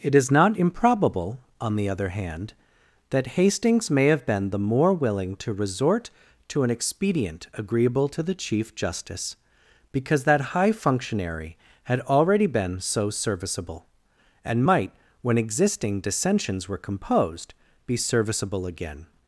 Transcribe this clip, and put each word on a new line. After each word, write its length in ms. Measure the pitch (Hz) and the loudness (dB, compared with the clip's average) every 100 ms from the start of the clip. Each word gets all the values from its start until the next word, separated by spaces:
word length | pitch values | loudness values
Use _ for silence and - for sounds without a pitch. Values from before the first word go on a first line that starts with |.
It 140 | 147 | 6
is 160 | 139 131 | 4 6
not 260 | 143 190 208 | 6 6 4
improbable, 840 | 175 - 240 233 143 92 87 127 _ _ | 0 4 2 4 0 0 -6 -8 _ _
on 160 | 113 | -4
the 120 | 107 101 | -2 -2
other 220 | 95 98 | -2 -4
hand, 440 | 98 90 80 107 _ _ _ _ _ _ | -4 -6 -8 -10 _ _ _ _ _ _
that 260 | 135 123 - | -2 -2 2
Hastings 540 | 196 - 233 233 226 | 2 4 2 2 2
may 160 | 139 139 | 4 4
have 180 | 156 | 4
been 240 | - 101 98 | 0 -2 0
the 100 | 101 | -2
more 340 | 101 117 175 | 0 2 2
willing 420 | 185 127 101 92 | 2 0 -2 -4
to 180 | 98 - | -6 -6
resort 560 | 98 101 92 139 226 - _ _ _ - | -4 -4 0 0 0 -4 _ _ _ -6
to 160 | 151 | -2
an 80 | 123 | 0
expedient 760 | 117 - - 196 165 95 80 - | 0 -4 -2 -2 0 -4 -6 -14
agreeable 540 | - 104 117 120 123 143 | -12 -2 2 2 2 -2
to 140 | - | -2
the 100 | 165 | -6
Chief 400 | 185 - 107 110 | -6 -2 -2 -2
Justice, 600 | - 95 90 - 92 - - _ _ _ _ _ | -4 -6 -6 -10 -10 -10 -12 _ _ _ _ _
because 320 | 139 131 151 | -6 0 0
that 340 | 147 147 131 180 | 4 2 2 2
high 140 | 202 | 2
functionary 840 | 220 147 127 - 107 87 80 80 - _ _ | 2 0 0 -2 -4 -4 -6 -10 -14 _ _
had 160 | - 127 | -4 -4
already 460 | - 139 165 208 202 | 2 4 4 4 2
been 340 | 117 92 92 | 0 -2 -4
so 300 | - 117 104 | -2 0 -2
serviceable, 760 | - 117 95 95 - 85 80 _ _ _ _ _ _ | -2 -4 -4 -4 -6 -8 -14 _ _ _ _ _ _
and 240 | - 117 | -2 2
might, 280 | 139 180 95 _ _ _ | 4 2 0 _ _ _
when 160 | 123 117 | 0 0
existing 640 | 110 113 202 - 110 98 | 0 0 0 0 -4 -4
dissensions 680 | 101 - 180 202 - 95 92 | -4 -2 0 0 0 -6 -6
were 80 | 98 | -10
composed, 760 | - 98 - 240 92 82 - - _ _ | -6 -8 0 0 0 -4 -16 -20 _ _
be 120 | - 120 | -6 -4
serviceable 680 | - 120 107 110 101 98 92 | 0 0 2 -2 -4 -4 -6
again. 420 | 85 82 73 80 _ | -8 -10 -12 -18 _